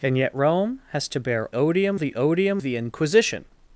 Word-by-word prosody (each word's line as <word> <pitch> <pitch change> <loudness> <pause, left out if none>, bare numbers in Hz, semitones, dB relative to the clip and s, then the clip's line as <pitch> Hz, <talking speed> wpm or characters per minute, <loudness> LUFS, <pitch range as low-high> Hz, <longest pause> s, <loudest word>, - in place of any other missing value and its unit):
And 130 -1 +1
yet 130 0 +1
Rome 175 - +1
has 145 -1 -2
to 145 - -4
bear 120 -3 -3
odium 185 +10 +1
the 150 -8 -4
odium 185 - +1
the 130 -3 -3
Inquisition! 150 - +1
145 Hz, 175 wpm, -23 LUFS, 130-195 Hz, -, And